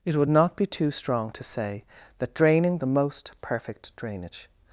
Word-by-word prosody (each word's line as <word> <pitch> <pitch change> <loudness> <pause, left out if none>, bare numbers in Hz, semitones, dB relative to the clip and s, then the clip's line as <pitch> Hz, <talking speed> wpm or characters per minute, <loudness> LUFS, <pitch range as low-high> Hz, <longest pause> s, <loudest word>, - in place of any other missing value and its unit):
It 170 -4 -2
would 145 0 +3
not 155 +3 +5
be 200 - +1
too 155 -5 0
strong 120 -6 -2
to - - -7
say 105 -2 -2 0.4
that 125 - -5
draining 165 +3 +4
the 130 - -5
most 140 +2 0
perfect - - -8
drainage. 100 -7 -11
145 Hz, 180 wpm, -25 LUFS, 115-160 Hz, 0.4 s, not